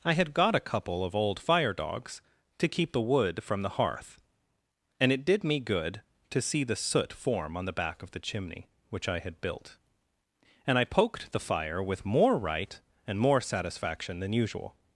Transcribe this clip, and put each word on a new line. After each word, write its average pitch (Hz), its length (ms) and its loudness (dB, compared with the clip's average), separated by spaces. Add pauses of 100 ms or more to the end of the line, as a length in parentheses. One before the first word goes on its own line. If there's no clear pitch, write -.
I 170 100 4
had 156 200 2
got 190 220 4
a 139 40 4
couple 92 460 -2
of 90 80 -4
old 104 260 2
fire 160 340 4
dogs 80 480 -6 (360)
to - 100 2
keep - 240 -2
the 123 100 0
wood 110 420 2
from 98 180 -2
the 98 80 -2
hearth, - 500 -2 (800)
and 131 120 4
it 135 140 -2
did 202 180 2
me 151 160 0
good 98 420 -2 (300)
to 135 100 0
see 147 220 -2
the 117 120 0
soot - 380 -2
form 85 420 -4
on 90 100 -4
the 92 80 -4
back 82 280 -4
of 92 100 -14
the - 80 -10
chimney - 480 -8 (220)
which - 180 -6
I 87 120 -2
had 85 220 -10
built, - 360 -8 (880)
and 131 120 4
I 123 80 4
poked - 460 2
the - 80 -2
fire 80 420 -2
with 95 240 -2
more 175 320 4
right 87 420 -4 (260)
and 98 140 -2
more 131 220 4
satisfaction - 760 -6
than 98 140 -2
usual. 110 420 -2 (200)